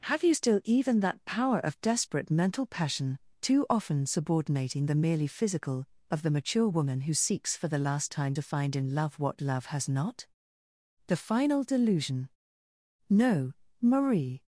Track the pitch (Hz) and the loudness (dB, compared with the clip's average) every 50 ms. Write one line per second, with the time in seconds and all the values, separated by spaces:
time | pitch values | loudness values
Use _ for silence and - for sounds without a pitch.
0 | - - 277 320 - 349 311 - - 240 214 196 - 220 233 262 262 269 233 214 | -2 -2 -2 2 4 2 2 4 4 2 2 2 2 2 2 2 4 4 2 4
1 | 190 180 - - _ - - 214 254 269 233 165 - 156 - _ - 220 233 240 | 2 2 -2 -4 _ -6 -4 -2 0 0 0 0 0 -2 -6 _ -2 0 0 0
2 | - - - 147 - - 156 165 180 190 - 269 262 - - - 170 139 - - | -2 -2 -4 -4 -2 0 0 2 2 0 0 -2 -6 -4 -2 -4 -2 -2 -2 -2
3 | 139 131 135 - - - - _ - - 269 277 285 - - 220 - - 160 143 | -2 -4 -4 -6 -10 -20 -14 _ 0 2 2 2 4 2 0 -2 0 -2 -2 -2
4 | 139 - - 175 151 - 165 160 156 - 143 135 131 131 - 139 143 147 147 151 | 0 0 -2 -4 0 0 0 0 0 0 -2 -2 -2 -4 -2 -2 -2 0 2 2
5 | 156 160 165 156 151 139 - - 226 208 185 151 - 143 131 131 135 _ - - | 2 2 2 0 -2 -4 -2 -2 -2 -2 -2 -4 -4 -4 -6 -6 -6 _ -18 -20
6 | _ _ 170 151 160 156 147 143 - - - 226 226 214 165 165 147 135 131 131 | _ _ -6 -2 0 0 0 0 -2 0 0 0 2 2 2 0 0 0 -2 -2
7 | 135 156 151 - - - 208 - - - - - - 156 156 143 143 143 143 147 | -2 -2 -2 -2 0 -2 -2 -4 -4 -6 -6 -4 -4 -2 0 0 0 0 0 -2
8 | - - - - 143 139 139 151 143 - - 143 143 143 135 139 135 131 135 151 | -4 -4 -4 -2 -2 -2 -2 -4 -4 -4 -2 -2 -2 -2 -2 -2 -2 -2 0 -2
9 | 156 151 - - 143 139 - - 143 139 131 127 - - 147 139 - - 135 139 | -2 -2 -4 -4 -4 -4 -4 -2 -4 -2 -2 -4 -4 -6 -6 -4 -2 -2 0 0
10 | 151 226 254 - - _ _ _ _ _ _ _ _ _ _ _ _ _ _ _ | -2 -4 -6 -10 -20 _ _ _ _ _ _ _ _ _ _ _ _ _ _ _
11 | _ - 185 - - - 220 240 277 294 294 277 262 - 277 254 240 220 196 156 | _ -4 -4 -4 -2 -2 0 0 2 2 2 0 0 0 0 2 4 4 2 2
12 | 139 - 135 127 131 - _ _ _ _ _ _ _ _ _ _ _ _ _ _ | 0 -2 -4 -6 -6 -8 _ _ _ _ _ _ _ _ _ _ _ _ _ _
13 | _ _ 202 208 240 262 208 147 131 131 - _ - - _ _ 240 240 262 277 | _ _ 4 4 6 4 2 2 0 -4 -8 _ -20 -20 _ _ 2 4 4 4
14 | 277 269 240 170 135 127 127 131 _ _ _ | 4 2 2 2 0 -2 -6 -10 _ _ _